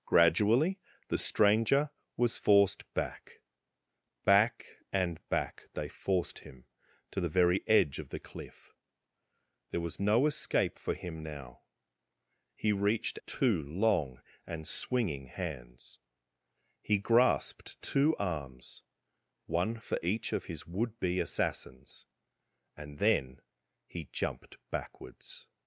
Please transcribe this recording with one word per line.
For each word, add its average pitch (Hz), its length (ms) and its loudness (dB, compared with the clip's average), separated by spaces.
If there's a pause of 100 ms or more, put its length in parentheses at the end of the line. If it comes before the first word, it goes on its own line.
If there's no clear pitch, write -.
Gradually 104 720 4 (280)
the 90 100 0
stranger 113 720 2 (260)
was 120 200 2
forced 101 560 4
back. - 480 -4 (840)
Back 101 420 4 (260)
and 90 380 -2
back - 440 -2
they 76 160 -4
forced - 500 -2
him 67 260 -14 (460)
to - 80 -4
the 87 100 -2
very 87 380 2
edge 101 320 2
of 71 100 -10
the 82 100 -6
cliff. - 540 -12 (1000)
There 85 100 -2
was 85 180 -6
no 104 260 2
escape 127 520 -2
for - 160 -4
him 82 300 -6
now. 71 380 -8 (960)
He 107 160 0
reached 101 540 0
two 104 380 0
long 78 580 0 (260)
and 82 200 -6
swinging 82 600 -2
hands; 64 760 -8 (800)
he 104 180 0
grasped - 800 0
two 139 380 0
arms, 73 640 -4 (640)
one 98 320 0
for - 240 -4
each 104 300 -2
of 101 140 -4
his 80 200 -6
would 107 320 -4
be 90 220 0
assassins, - 840 -4 (680)
and 73 220 -10
then 73 420 0 (460)
he 80 260 -8
jumped - 440 -6 (140)
backwards. - 760 -8 (200)